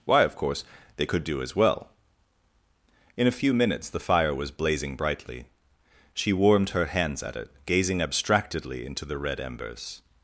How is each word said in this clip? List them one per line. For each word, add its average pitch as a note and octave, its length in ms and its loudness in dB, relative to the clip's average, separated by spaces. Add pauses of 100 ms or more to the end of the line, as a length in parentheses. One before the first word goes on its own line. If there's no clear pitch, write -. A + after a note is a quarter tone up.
Why, C3+ 180 4
of D#2 140 0
course, C#2+ 300 -4 (320)
they D2+ 100 0
could D#2+ 200 0
do C#2+ 180 -2
as B1+ 140 -6
well. G2+ 340 2 (1300)
In B2 100 2
a B2 120 2
few C#3 160 2
minutes A#2 340 2
the - 160 -6
fire D#2+ 300 4
was C#2 160 -4
blazing C#2+ 480 -2
brightly C2+ 480 -6 (680)
She - 200 0
warmed G2 380 6
her F2 160 0
hands D#2 360 -2
at - 140 -8
it, A1+ 120 -8 (160)
gazing F2+ 360 2
abstractedly C#2+ 840 -2
into C#2 200 -10
the D2 120 -6
red C#2 220 -4
embers. A#1+ 640 -12 (200)